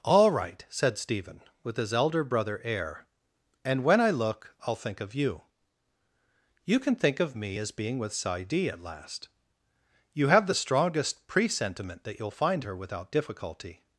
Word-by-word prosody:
"All 205 +5 +8
right," - - -4
said - - +1
Stephen, - - -5 0.2
with 115 -1 -7
his 115 -2 -2
elder 155 +7 +3
brother 110 -6 -1
air. 115 -3 -4 0.6
"And 130 0 0
when 185 - +7
I 230 - +6
look 110 - -2
I'll 115 -2 -2
think 110 -4 -8
of 105 -1 -8
you." 140 -1 -2 1.2
"You 235 +8 +4
can 265 -1 +1
think 145 - +2
of 165 -8 0
me 105 -2 -6
as 105 -1 -4
being 115 +4 -4
with 105 -3 -5
Saidee 95 - -1
at 85 - -11
last." 80 -4 -11 0.9
"You 145 -2 +2
have 210 +5 +8
the 190 - +1
strongest 150 +2 +1
presentiment 105 - -1
that 105 -1 -9
you'll 105 -2 -6
find 155 - 0
her 95 -2 -8
without 95 -1 -10
difficulty." 150 0 -5
120 Hz, 165 wpm, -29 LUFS, 105-165 Hz, 1.2 s, All